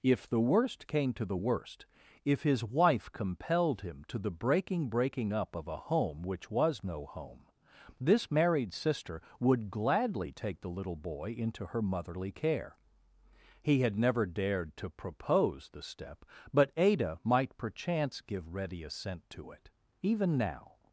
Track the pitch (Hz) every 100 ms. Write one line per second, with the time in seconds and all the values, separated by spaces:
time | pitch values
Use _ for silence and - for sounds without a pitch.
0 | 131 123 - 117 120 190 262 - - 151
1 | 135 113 101 95 107 117 - - - _
2 | - - 139 143 151 127 107 131 175 123
3 | - - 95 90 - 175 170 117 95 71
4 | 73 113 98 82 117 165 - 175 135 117
5 | 135 - 107 107 98 85 80 80 - 165
6 | 98 76 90 90 - 110 160 135 95 78
7 | 71 - 69 - - _ _ - - -
8 | 131 226 - 147 175 160 107 - 156 151
9 | - 82 - - 123 123 104 107 113 175
10 | 247 135 80 - 107 85 92 87 92 82
11 | 85 73 87 117 113 - 98 120 101 92
12 | 85 87 95 - 156 135 62 - _ _
13 | _ _ _ - - - 151 139 123 101
14 | 120 117 98 85 98 98 82 - 90 -
15 | 92 76 - 85 113 69 - 73 - -
16 | - 73 - - - 139 139 - 190 190
17 | 92 80 113 127 135 - 113 - - 165
18 | 143 - - 98 82 95 95 87 76 -
19 | 98 87 _ - - - - _ _ _
20 | 190 220 190 143 101 65 - _ _